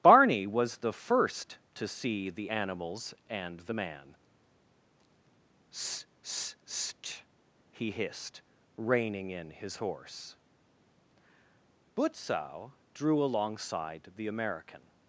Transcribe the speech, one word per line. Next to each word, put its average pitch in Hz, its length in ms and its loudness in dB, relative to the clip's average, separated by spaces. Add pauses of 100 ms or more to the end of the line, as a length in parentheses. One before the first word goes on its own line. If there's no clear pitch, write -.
Barney 180 440 10
was 117 320 0
the 110 140 -2
first - 640 0 (160)
to 107 120 -6
see 101 440 -4
the 95 180 -10
animals 95 640 -4 (140)
and 87 340 -8
the 101 120 -8
man. 78 460 -6 (1500)
"S - 340 -10 (180)
s - 320 -10 (100)
st," - 600 -10 (460)
he 110 220 -4
hissed, - 500 -8 (320)
reining 110 560 0
in 85 200 -10
his 95 260 -12
horse. - 600 -8 (1600)
Butzow 101 760 -4 (200)
drew 147 300 2
alongside 104 920 -2
the 110 100 -6
American. 98 640 -6 (180)